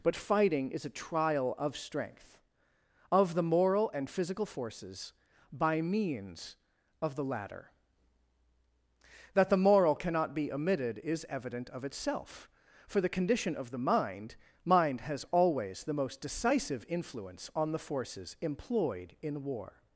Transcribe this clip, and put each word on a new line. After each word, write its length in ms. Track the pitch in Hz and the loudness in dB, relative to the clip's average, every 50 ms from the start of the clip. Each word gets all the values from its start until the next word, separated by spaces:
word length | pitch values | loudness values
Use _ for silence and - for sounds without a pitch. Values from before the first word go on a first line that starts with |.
| - | 2
But 120 | 170 165 | 2 0
fighting 560 | - - - 208 208 208 196 160 139 135 131 | 0 0 2 4 6 6 4 4 2 0 -2
is 140 | 135 147 - | -4 -6 -6
a 140 | 139 - - | -6 -10 -10
trial 560 | - - 170 160 156 160 151 143 131 127 - | -10 -4 0 2 2 2 2 2 0 0 -2
of 200 | - 143 147 - | -2 -4 -4 -4
strength 640 | - - - - 147 117 - 120 - - - - _ _ _ _ _ _ _ _ _ _ _ _ _ _ _ | -4 -12 -6 -6 -6 -6 -6 -10 -20 -20 -20 -20 _ _ _ _ _ _ _ _ _ _ _ _ _ _ _
of 220 | 175 185 196 175 165 | 4 4 4 4 2
the 100 | 175 170 | 0 2
moral 460 | 165 160 175 185 190 190 202 220 220 | 4 4 6 6 6 4 2 0 0
and 180 | - 143 139 131 | -2 -6 -6 -4
physical 360 | - 196 180 160 190 214 208 | -2 -4 -4 -2 -2 -6 -6
forces 680 | - - 147 123 110 - - 110 92 95 - - - _ _ _ _ _ _ _ _ | -6 -4 -6 -6 -6 -8 -12 -14 -14 -12 -12 -14 -16 _ _ _ _ _ _ _ _
by 300 | - 123 160 160 160 160 | -4 0 0 2 2 0
means 760 | 165 170 190 220 214 180 139 104 98 95 85 80 - - - _ _ _ _ _ _ _ _ _ | 0 0 0 0 0 -2 -4 -6 -8 -10 -12 -14 -16 -16 -18 _ _ _ _ _ _ _ _ _
of 140 | 160 156 131 | -4 -4 -2
the 100 | 147 139 | -4 -4
latter. 460 | 131 131 107 101 95 92 92 - - _ _ _ _ _ _ _ _ _ _ _ _ _ _ _ _ _ _ _ _ _ _ _ _ _ _ _ - - - - - _ | -4 -4 -6 -6 -10 -12 -14 -16 -18 _ _ _ _ _ _ _ _ _ _ _ _ _ _ _ _ _ _ _ _ _ _ _ _ _ _ _ -20 -20 -20 -20 0 _
That 160 | 196 190 185 | 2 4 6
the 80 | 202 | 4
moral 380 | 185 190 196 202 196 185 156 143 | 6 8 8 8 8 8 6 4
cannot 400 | - - 180 165 160 160 - 139 | 2 0 0 0 0 0 0 -2
be 180 | 156 147 - - | -4 -2 -2 -2
omitted 460 | 139 151 180 196 151 127 117 107 - | -2 0 0 0 0 0 -4 -4 -4
is 260 | - 143 165 160 - | -4 -4 -4 -4 -4
evident 440 | - 147 135 113 123 117 123 123 - | -8 -8 -6 -6 -6 -8 -8 -8 -8
of 120 | 139 131 131 | -10 -8 -8
itself, 680 | 139 - - - - - - - - - - - _ _ _ _ _ _ - - | -8 -8 -6 -6 -4 -4 -4 -8 -10 -16 -20 -20 _ _ _ _ _ _ -20 -20
for 140 | - - 208 | -2 0 0
the 80 | 175 175 | 0 2
condition 460 | - 190 185 180 247 - - 190 151 | 0 0 2 2 2 2 0 -4 -4
of 160 | - 131 120 | -4 -6 -8
the 80 | 131 123 | -6 -2
mind 560 | 123 160 214 220 143 104 92 101 107 117 - - - _ _ _ _ | 0 2 2 2 2 -2 -6 -10 -12 -12 -14 -18 -20 _ _ _ _
mind 380 | 165 185 180 165 147 131 120 | 6 6 6 6 4 0 -4
has 240 | 117 143 151 123 - - | -4 -6 -6 -6 -4 2
always 540 | - 175 180 180 151 127 107 95 92 - - | 4 6 6 6 4 2 -2 -4 -6 -8 -6
the 80 | 156 147 | -4 -2
most 260 | 147 135 127 - - | -2 -2 -2 -4 -8
decisive 680 | - 139 - - - 233 285 269 - - 143 113 - - | -10 -8 -8 0 2 2 2 2 2 -2 -6 -6 -4 -4
influence 600 | 170 175 165 - - 117 98 90 90 87 - - _ | -4 -4 -4 -6 -8 -10 -10 -10 -12 -14 -16 -6 _
on 160 | 160 156 156 | -2 -2 0
the 80 | 156 160 | -2 -4
forces 580 | - - 151 135 117 - - 98 92 - - _ | -4 -4 -4 -4 -4 -6 -8 -12 -12 -12 -10 _
employed 720 | - 151 143 - - - 240 226 180 131 98 90 90 87 - _ | -4 -4 -4 -6 -6 -4 0 0 0 0 -2 -4 -10 -12 -14 _
in 220 | - 151 143 147 135 | -8 -6 -6 -6 -6
War. 380 | 139 135 110 95 92 - _ _ _ _ | -6 -6 -6 -8 -12 -16 _ _ _ _